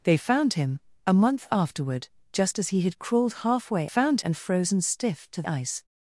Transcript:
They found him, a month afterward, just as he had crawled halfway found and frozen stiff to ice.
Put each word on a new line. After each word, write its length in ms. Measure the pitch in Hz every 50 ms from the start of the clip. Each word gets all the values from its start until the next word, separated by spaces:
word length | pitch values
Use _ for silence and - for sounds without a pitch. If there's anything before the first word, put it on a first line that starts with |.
| _
They 140 | 180 165
found 380 | 151 - - 247 285 311 254 -
him, 240 | 165 143 131 135 143 _ - - _ _
a 80 | 190 185
month 340 | 190 208 254 277 254 - -
afterward, 560 | 226 202 170 - - - 143 135 131 127 - - _ - - _ -
just 240 | - 190 185 -
as 120 | - 185 -
he 120 | 190 190
had 160 | 170 185 -
crawled 480 | _ - - 240 233 247 233 - - -
halfway 420 | 226 247 247 - - 220 175 151
found 380 | 151 - 240 254 302 285 233
and 160 | - 170 165
frozen 440 | - - - 185 180 180 175 196 190
stiff 460 | 170 - - _ - 233 160 - - _
to 100 | - 180 160
ice. 380 | - 160 135 127 - - - _ _ _ _